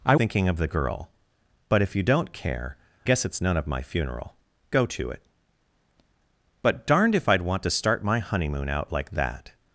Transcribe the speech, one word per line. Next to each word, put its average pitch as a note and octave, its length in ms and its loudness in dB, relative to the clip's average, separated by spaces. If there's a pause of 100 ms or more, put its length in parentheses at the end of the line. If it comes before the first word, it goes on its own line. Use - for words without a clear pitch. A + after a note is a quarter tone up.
I C3 100 6
thinking A2 340 4
of F2 100 2
the E2 100 0
girl C#2 420 -4 (580)
but G#3 140 4
if G3 120 0
you G3 80 0
don't E3+ 300 0
care, B1 460 -6 (240)
guess B2+ 220 2
it's - 180 -6
none F2+ 160 2
of D2+ 80 -2
my C2+ 160 -4
funeral. C2+ 520 -6 (360)
Go B2+ 160 2
to B1 240 -8
it - 100 -12 (1400)
but - 240 0
darned G#3 280 4
if F3+ 120 0
I'd F#2+ 140 4
want F#2 220 -2
to F2 80 0
start A2 320 0
my G#2+ 160 0
honeymoon D2 500 -2
out C#2+ 240 -4
like C#2 180 -4
that!" C2 420 -4 (220)